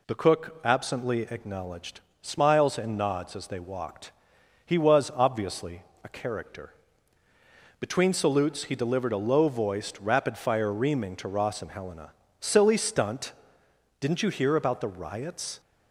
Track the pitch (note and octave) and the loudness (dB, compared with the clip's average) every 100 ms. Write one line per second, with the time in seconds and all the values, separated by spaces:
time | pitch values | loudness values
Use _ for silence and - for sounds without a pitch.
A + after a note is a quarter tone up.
0 | - A2+ E3 D#3+ - - A#2 C3 - C3 | -10 2 4 4 -2 -6 2 2 0 -4
1 | B2 A#2+ A2 A#2 G2+ F#2+ F#2 E2+ - - | -2 -2 -4 -8 -8 -8 -8 -10 -14 -18
2 | _ _ - - D3 D3+ C#3+ - A2+ G#2 | _ _ -12 2 4 6 4 0 -4 -2
3 | G#2 F2+ F2 G2+ - F#2+ F2 F#2+ D#2+ - | -2 -2 -8 -12 -10 -10 -10 -8 -8 -10
4 | - _ _ _ _ _ _ F3 D3+ D3+ | -20 _ _ _ _ _ _ 2 6 6
5 | C3 - C3 A#2+ F#2+ - F2 F2 - _ | 4 2 2 2 -6 -6 -12 -14 -18 _
6 | - - B2 G2+ - - C#2+ _ _ _ | -20 -10 -6 -6 -10 -16 -18 _ _ _
7 | _ _ _ _ _ - - _ - - | _ _ _ _ _ -20 -20 _ -4 2
8 | F#3 F#3 D#3 C#3 D3 D3 - B2 A#2+ B2+ | 2 4 4 4 2 -2 -8 -4 0 0
9 | B2 G#2 G#2+ C#3 D#3+ A#2+ G#2 G2+ - - | 0 -2 2 4 4 2 -2 -2 -6 -8
10 | G2+ C3 C3 A2 - A2 G#2+ G#2 C3+ C#3+ | 2 2 2 -4 -2 0 0 0 0 0
11 | G2 F#2 G2+ G2+ G#2 - E2+ G2+ F#2 E2 | -4 -8 -6 -2 -2 -4 -12 -12 -12 -14
12 | D2+ _ _ _ - G#3 G#3 A3 - - | -18 _ _ _ 4 6 6 4 0 -2
13 | G#2 B2 - - _ _ _ _ _ _ | -2 -4 -10 -16 _ _ _ _ _ _
14 | C#3 E3+ G#3 - C3+ D#3 C3+ B2 A2+ F2+ | -4 0 -2 0 0 2 0 -4 -6 -8
15 | D#2+ G#2 D3+ F3 - - _ _ _ | -10 -8 -10 -10 -12 -12 _ _ _